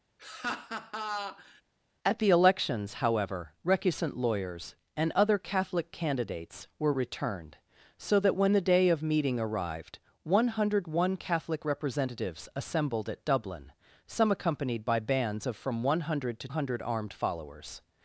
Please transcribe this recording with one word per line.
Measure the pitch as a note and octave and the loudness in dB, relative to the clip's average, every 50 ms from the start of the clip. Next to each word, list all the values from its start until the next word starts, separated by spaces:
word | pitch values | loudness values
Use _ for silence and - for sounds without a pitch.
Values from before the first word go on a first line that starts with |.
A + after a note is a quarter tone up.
| _ _ _ _ - - - - - A#3+ A#3+ - - - A3+ G#3+ - - - A3 G#3+ G#3+ G#3 G3+ G3+ G3 F#3+ - - - - - _ _ _ _ _ _ _ _ _ | _ _ _ _ -20 -18 -14 -8 -6 -6 -6 -6 -8 -8 -10 -10 -8 -8 -8 -6 -4 -4 -4 -4 -6 -6 -10 -12 -20 -20 -20 -20 _ _ _ _ _ _ _ _ _
At | - - | 0 0
the | - G#3+ G3+ | 2 4 6
elections, | F3+ E3+ F3+ F#3 F#3+ - - - C3+ G#2+ G#2 G2+ - | 6 8 8 8 6 6 -2 -2 -2 -2 -2 -6 -4
however, | - C3+ A#2 A#2 A2 G2+ F#2 G2 F2+ E2 - _ _ _ | 0 2 2 4 2 2 0 -2 -6 -6 -8 _ _ _
"recusant | E3 F#3+ F#3 - F#3 - - E3+ D3 - | 2 2 2 2 -2 0 0 -4 -4 -2
lawyers" | B2 B2+ A#2 A2 G2+ F#2+ F2+ F2 E2+ - - - _ _ _ _ | 0 0 2 2 0 -2 -4 -6 -8 -12 -14 -18 _ _ _ _
and | D3 D#3+ E3 - | -2 -2 2 4
other | F#3+ G#3 G3+ G#3+ | 2 4 4 2
Catholic | F#3+ - - G#3 F#3+ F#3+ - - F3 D#3+ _ | 0 0 -2 -2 -2 -2 0 -2 -4 -4 _
candidates | - - E3+ D3+ C3+ B2 A#2 F#2+ F#2 E2+ E2+ _ - - - _ _ _ | -6 -4 0 0 0 0 0 -2 -4 -6 -6 _ -14 -18 -18 _ _ _
were | D3+ D3+ | 0 0
returned, | C#3+ C3 B2+ - - - D3 B2 G2+ F2+ D#2+ D#2 - - _ _ _ _ - - _ _ | 2 2 -2 -2 -4 -4 -4 -2 -2 -4 -8 -14 -18 -20 _ _ _ _ -20 -20 _ _
so | - - G#3+ G3+ | -2 2 2 4
that | F#3 G3+ - | 4 4 4
when | F#3 G3 G3 | 4 4 4
the | G#3 G3+ | 4 4
day | E3+ F#3 F3+ F#3 F#3 F3+ | 4 4 4 6 6 4
of | E3+ C#3+ | 2 2
meeting | D#3 D#3 D#3 D#3 C#3+ C3+ B2+ A#2+ | 2 0 2 2 2 2 0 0
arrived, | A2+ G#2+ G#2+ G2 F2+ E2+ D#2+ E2 D#2+ - - - _ _ _ _ | 0 0 -2 -2 -2 -2 -4 -6 -10 -14 -20 -20 _ _ _ _
one | _ D3+ F3 G#3+ B3 | _ 0 2 2 2
hundred | A#3+ G#3 G#3+ G#3+ G#3 G3+ G3+ F3 | 2 0 0 0 2 2 0 0
one | D#3+ D3+ E3 F3+ F#3 F#3+ | 0 0 0 2 0 0
Catholic | F#3 - - F3+ D#3+ - - E3 D3 - | -4 -2 -2 -2 -2 0 -4 -4 -2 0
representatives | D3+ C#3+ - - C#3 A#2+ C#3+ C3+ B2 A#2+ A2 A2 F#2 D#2+ - - - _ | -2 -2 0 -2 -2 0 0 -2 -2 -2 -4 -4 -4 -4 -8 -16 -8 _
assembled | C3+ - - - D#3+ D3+ C#3 A#2 A2 G#2 - | -8 -6 -2 -2 0 0 0 0 -2 -2 -4
at | F#2+ - _ | -8 -4 _
Dublin, | - C#3 B2+ G#2+ G2 F2+ D2+ C2+ C#2 _ _ _ _ - _ _ | 0 0 0 0 -4 -8 -8 -10 -16 _ _ _ _ -20 _ _
some | - - - A3+ G#3+ | -12 0 2 2 2
accompanied | G3+ - - F3+ D3+ - C#3 B2+ A#2+ A2+ G#2+ | 2 0 0 -2 -2 0 -2 -2 -2 -2 0
by | - A#2 A#2 | 0 0 0
bands | A2 G#2+ C3+ C3+ B2 G#2+ G#2 G#2+ - | 0 0 0 0 0 -2 -2 -2 -4
of | C3 A2 | -6 -6
from | - - C#3 A#2 A2+ | -4 -4 -4 -4 0
one | A#2 C3+ D3+ E3+ | 0 0 0 0
hundred | D3+ D#3 D#3+ C#3+ C3+ B2 A#2 - | -2 -2 -4 -2 -2 -4 -6 -6
to | - | -10
hundred | B2+ C3 D#3 C#3+ B2+ B2 A2+ | -6 -4 -4 -2 -2 -4 -4
armed | - A#2 A#2 A2 G#2+ G#2 - | -4 -4 -4 -4 -4 -6 -6
followers. | - A#2 G2+ F2 E2+ D#2 C#2+ C#2+ D2+ - - - - _ _ _ _ | -2 -2 -2 -2 -4 -8 -12 -14 -16 -16 -16 -16 -18 _ _ _ _